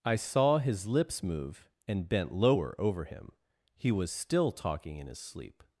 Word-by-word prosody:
I 115 -1 +2
saw 135 +6 +4
his 120 -9 -2
lips 155 +8 +1
move, 75 -7 -7 0.2
and 95 -5 -3
bent 95 -3 0
lower 120 +9 +3
over 100 -6 -1
him. - - -16 0.4
He 125 - 0
was 95 -5 -1
still 170 -4 +1
talking 75 -1 -6
in 70 - -12
his 65 - -13
sleep. - - -14
105 Hz, 175 wpm, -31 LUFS, 85-135 Hz, 0.4 s, saw